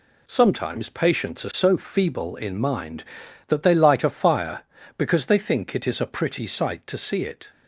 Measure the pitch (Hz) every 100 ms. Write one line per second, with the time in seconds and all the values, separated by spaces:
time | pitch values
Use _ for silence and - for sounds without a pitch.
0 | _ _ _ - 240 127 80 87 110 -
1 | 170 160 90 - - - 185 190 - -
2 | 185 127 85 90 104 92 135 110 80 82
3 | - - - - _ 147 185 170 156 135
4 | 147 - 180 135 82 - _ _ - -
5 | 135 165 - 208 - 139 - 127 131 117
6 | - - - - 110 - 139 107 - 139
7 | - 196 92 - - _